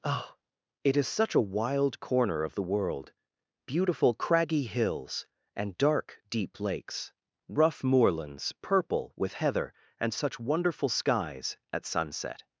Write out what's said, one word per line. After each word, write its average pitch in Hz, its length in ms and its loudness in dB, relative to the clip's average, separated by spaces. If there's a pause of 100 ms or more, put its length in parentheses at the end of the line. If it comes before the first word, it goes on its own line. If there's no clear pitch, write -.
Oh, 139 320 -4 (480)
it 135 140 4
is 139 100 0
such - 280 0
a 117 120 4
wild 127 520 0
corner 107 440 2
of 78 120 -4
the 101 80 0
world! 90 500 -2 (540)
Beautiful 151 480 2
craggy 165 480 0
hills 95 640 -2 (300)
and 101 220 -4
dark, 147 520 0
deep 110 300 -4
lakes - 540 -6 (400)
rough 156 300 0
moorlands 87 760 2
purple 95 560 0
with 95 160 -2
heather 101 400 0 (260)
and 117 140 0
such - 260 -4
wonderful 156 480 0
skies 85 720 -2 (160)
at 85 120 -4
sunset! - 580 -4 (160)